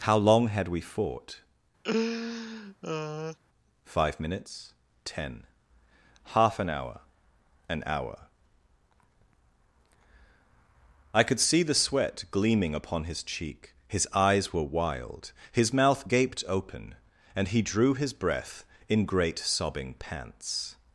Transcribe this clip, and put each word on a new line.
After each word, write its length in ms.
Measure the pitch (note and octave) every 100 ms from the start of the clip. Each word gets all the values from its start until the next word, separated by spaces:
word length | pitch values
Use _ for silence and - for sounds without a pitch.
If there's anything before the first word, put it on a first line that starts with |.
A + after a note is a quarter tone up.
How 160 | - G#2+
long 300 | G#2 A2+ A#2+
had 200 | G#2 F2+
we 140 | E2+
fought? 600 | - - F#2 A#1+ - - _ _ _ _ - A3+ A3+ A#3 A#3 A#3 A3+ A3+ G#3 G3 F3 D#3 D3+ D3+ D#3+ D#3+ _ _ _ _
five 340 | - - D2+ -
minutes 540 | D#2 F#2+ - - - _ _ _
ten 400 | - - C#2+ A#1+ - _ _ _ _ _ _ _ -
half 300 | - A2+ -
an 120 | F#2
hour 300 | D2 B1+ A1 _ _ _ _ _ _ -
an 160 | D#2+
hour? 320 | - D2+ A#1+ - - _ _ _ _ _ _ _ _ _ _ _ _ _ _ _ _ _ _ - - _ _ _ _ _ _ _ _
I 80 | A2
could 160 | A#2 A#2
see 240 | - D#3+
the 120 | D#3+
sweat 500 | C#3 - C3+ A#2+ - -
gleaming 440 | G2 A2 A2 F2
upon 300 | D2+ - E2+
his 180 | D#2 D#2
cheek, 520 | - - D#2+ - - _ _
his 220 | G2+ -
eyes 400 | G2 F#2+ G2+ F#2
were 80 | E2+
wild, 680 | D2 D#2+ E2 C2+ A1+ - - - -
his 220 | - A#2
mouth 360 | C3 C#3 C3+ -
gaped 380 | B2 C3 - -
open, 500 | F#2+ - A#1+ A1+ - _ _ _
and 140 | F#2+ F#2+
he 140 | A2+
drew 320 | G2+ G2+ C3
his 180 | C3+ C#3+
breath 540 | - F2+ C2+ - - - - -
in 160 | G#2+
great 340 | F#2+ F#2+ E2+ -
sobbing 540 | - - E2 C#2+ C2
pants. 840 | B1+ - D#2 A#1 - - - - - _